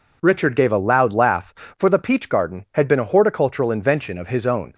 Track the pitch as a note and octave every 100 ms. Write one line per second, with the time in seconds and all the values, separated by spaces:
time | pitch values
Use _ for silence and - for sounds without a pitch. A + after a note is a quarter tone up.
0 | _ _ E3+ F#3 D#3 A#2+ B2+ G#2 G2+ B2+
1 | B2 G#2 A#2+ F2 - - - _ F#3+ F#3
2 | - C4 - A2 E2+ F#2 - - C#3 C#3+
3 | G#2 F#3+ G#3 - C3+ - A#2+ A2 G#2 D3
4 | - F2+ F2+ B2 A#2 A#2+ C2